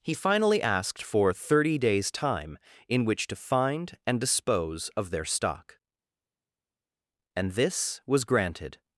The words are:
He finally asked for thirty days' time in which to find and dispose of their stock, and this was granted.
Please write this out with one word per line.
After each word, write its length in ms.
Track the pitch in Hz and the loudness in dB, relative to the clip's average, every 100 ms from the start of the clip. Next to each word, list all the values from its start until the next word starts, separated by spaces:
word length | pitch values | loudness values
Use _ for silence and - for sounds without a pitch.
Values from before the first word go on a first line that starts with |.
He 120 | - | -4
finally 460 | 151 190 208 214 214 | -2 2 2 4 2
asked 420 | 110 95 - - | 2 0 -2 -10
for 280 | - 107 98 | -2 4 4
thirty 460 | 90 - 151 151 151 | 2 2 4 4 2
days' 340 | 117 101 98 | 2 2 0
time 460 | - 147 95 78 71 - - - | -2 -2 -2 -6 -14 -20 -20 -2
in 160 | 123 | 0
which 220 | 110 104 - | 2 0 -4
to 80 | |
find 640 | 98 - 131 135 151 175 - - | -8 -2 0 0 -2 -8 -6 -2
and 120 | 123 | 0
dispose 680 | 120 - - 101 82 80 - - | 0 0 2 0 0 -6 -6 -6
of 140 | 92 | -4
their 140 | 85 | -4
stock, 520 | 80 - 98 76 - _ _ _ _ _ _ _ _ _ _ _ _ _ _ _ _ - | -4 -2 -2 -4 -12 _ _ _ _ _ _ _ _ _ _ _ _ _ _ _ _ -4
and 160 | 95 | -2
this 500 | 95 156 - - - - | 0 0 0 -6 -6 0
was 160 | 139 | 0
granted. 560 | 120 123 92 82 78 - _ | 2 0 0 -4 -12 -14 _